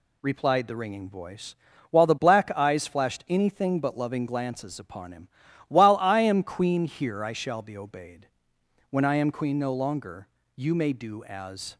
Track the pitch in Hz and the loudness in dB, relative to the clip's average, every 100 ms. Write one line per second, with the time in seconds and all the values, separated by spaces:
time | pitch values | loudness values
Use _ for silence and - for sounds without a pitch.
0 | _ _ 139 135 143 131 117 117 110 101 | _ _ -6 0 0 0 -2 -8 -8 -8
1 | 95 98 87 101 - - _ _ _ 165 | -12 -12 -14 -14 -18 -20 _ _ _ 4
2 | 165 151 165 196 - 156 143 151 - 143 | 6 6 6 6 4 0 0 0 -2 -2
3 | 131 - - 180 202 - 190 180 139 113 | -2 -4 -2 0 0 0 -2 0 -2 -4
4 | 120 127 120 120 123 117 101 - 95 101 | -4 -4 -4 -4 -6 -8 -14 -16 -14 -14
5 | 90 85 90 _ - - _ 156 202 202 | -14 -16 -20 _ -20 -20 _ 8 8 6
6 | 185 220 226 196 185 - 180 175 165 - | 4 4 4 2 0 0 0 2 -2 -4
7 | 131 101 107 117 - 113 107 101 104 98 | -6 -4 -6 -6 -6 -8 -8 -12 -12 -14
8 | 87 85 _ _ _ _ _ _ _ 135 | -18 -20 _ _ _ _ _ _ _ 0
9 | 139 147 147 - 147 143 139 131 135 147 | 2 2 0 -2 -4 -2 -2 -2 -2 -4
10 | 104 87 101 _ _ - 143 170 147 127 | -8 -16 -18 _ _ -8 -2 0 -2 -4
11 | 113 107 - 98 95 95 - | -8 -12 -12 -12 -12 -12 -14